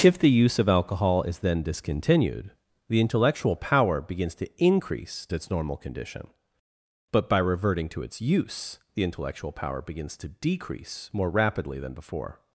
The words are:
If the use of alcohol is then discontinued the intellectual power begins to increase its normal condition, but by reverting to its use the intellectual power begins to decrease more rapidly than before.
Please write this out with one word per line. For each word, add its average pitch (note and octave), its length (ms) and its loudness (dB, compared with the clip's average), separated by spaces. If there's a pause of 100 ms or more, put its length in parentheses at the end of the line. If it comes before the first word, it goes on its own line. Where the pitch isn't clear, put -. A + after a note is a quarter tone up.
If F3+ 140 8
the D3+ 140 6
use A#2 260 6
of G#2 100 4
alcohol F#2 560 2
is F2 160 -6
then E2+ 220 0
discontinued D#2 880 0 (380)
the A2+ 100 4
intellectual A2+ 560 2
power G2 460 2
begins F2 340 -4
to - 220 -6
increase F3 760 0
its E2 180 -6
normal D#2 260 -2
condition, - 520 -12 (840)
but A2 180 2
by G2 120 4
reverting F2+ 500 2
to - 140 -6
its - 180 -10
use - 560 -2 (160)
the G#2+ 80 -2
intellectual D2+ 500 -4
power C2+ 300 -6
begins D2+ 360 -10
to - 100 -10
decrease - 840 -6
more F#2+ 160 0
rapidly E2+ 520 0
than C2 120 -8
before. B1+ 480 -10 (180)